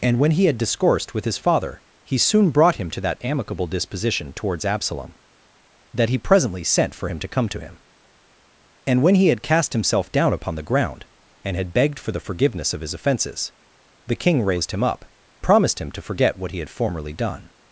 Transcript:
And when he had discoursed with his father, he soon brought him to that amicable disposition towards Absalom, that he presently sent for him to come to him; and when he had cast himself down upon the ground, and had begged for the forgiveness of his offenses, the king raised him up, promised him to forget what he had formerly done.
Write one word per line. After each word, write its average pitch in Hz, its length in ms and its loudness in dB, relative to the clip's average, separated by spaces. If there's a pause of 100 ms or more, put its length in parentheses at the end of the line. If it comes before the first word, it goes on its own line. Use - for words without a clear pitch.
And 120 160 2
when 147 140 4
he 175 140 4
had 143 120 2
discoursed 113 560 0
with 107 120 -4
his 113 120 -2
father, 123 460 0 (200)
he - 140 -4
soon 208 320 4
brought 151 280 4
him - 140 -4
to - 100 -6
that 90 220 -2
amicable 104 440 -4
disposition 90 680 -4
towards 92 320 -4
Absalom, 98 500 -4 (760)
that 117 160 2
he 127 80 2
presently 113 460 2
sent - 320 0
for 90 140 -6
him 87 120 -6
to 92 80 -8
come 120 220 -2
to - 100 -8
him; - 240 -16 (1000)
and 127 160 4
when 185 140 6
he 185 120 6
had 123 140 2
cast 160 320 0
himself 104 360 0
down 143 220 2
upon 85 240 -4
the 78 60 -6
ground, 107 440 -2 (380)
and 95 140 -4
had 92 160 -4
begged 143 260 2
for - 120 -6
the 87 80 -4
forgiveness 98 520 -2
of 80 80 -6
his 78 140 -8
offenses, - 580 -4 (560)
the 117 80 0
king 160 260 2
raised 92 300 0
him 98 100 -2
up, 120 220 -2 (400)
promised 196 360 4
him 80 120 -6
to - 100 -10
forget 104 340 0
what 92 140 -6
he 92 80 -6
had 78 120 -6
formerly 82 420 -4
done. 95 400 -6 (200)